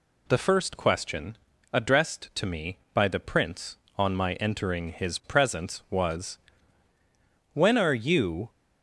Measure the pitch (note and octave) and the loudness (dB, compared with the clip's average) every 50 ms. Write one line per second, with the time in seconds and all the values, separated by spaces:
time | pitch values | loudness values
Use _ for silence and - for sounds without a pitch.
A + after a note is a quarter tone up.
0 | _ _ _ _ _ _ C3 B2 - - F#3+ F#3+ - - - - - A#2 F#2 - | _ _ _ _ _ _ 0 2 4 2 2 2 0 -2 -10 0 2 2 2 2
1 | - - - D#2 D2 G2 A2+ _ _ _ _ _ _ _ - B2 A2+ - C3 D3 | 0 -8 -8 -8 -8 -8 -12 _ _ _ _ _ _ _ -2 -2 2 4 4 4
2 | D#3+ - - - - - _ - - F#2+ F2 D#2 D#2 E2+ F#2+ _ _ _ _ A2+ | 4 0 -6 -14 -14 -12 _ -6 -4 -4 -4 -4 -6 -8 -10 _ _ _ _ 2
3 | G2+ F#2+ F2+ F2 - - - E3+ B2 D#2+ E2+ - - - - _ _ _ _ - | 2 2 2 -4 -6 0 0 0 0 0 -6 -12 -12 -14 -16 _ _ _ _ -2
4 | G2 F#2+ F#2+ F#2 F#2 F2+ F#2 - G#2+ G#2+ G#2 - - F#2 F2+ E2+ E2+ E2 E2+ - | 0 0 2 0 0 -2 -2 -2 -2 -2 -2 -2 -2 -4 -4 -4 -6 -8 -6 -6
5 | F#2+ F2+ E2+ - _ - - C#3+ C#3 B2 - E2 E2 - - - _ _ G2+ F#2 | -6 -4 -4 -6 _ 0 2 2 2 4 0 -6 -6 -8 -10 -14 _ _ -2 0
6 | F2+ E2+ D#2+ E2+ F#2 - - _ _ _ _ _ _ _ _ _ _ _ _ _ | 0 0 -2 -4 -8 -12 -14 _ _ _ _ _ _ _ _ _ _ _ _ _
7 | _ _ _ _ _ _ _ _ _ _ _ C#3+ E3 G#3 A#3+ B3 F#3+ D#3+ C#3 A#2 | _ _ _ _ _ _ _ _ _ _ _ 2 2 4 4 4 2 2 0 0
8 | G#2+ C#3+ F3+ E3+ G#2+ F2 D#2+ E2+ G#2+ - _ _ _ _ _ _ | 0 2 2 2 2 0 -2 -6 -8 -10 _ _ _ _ _ _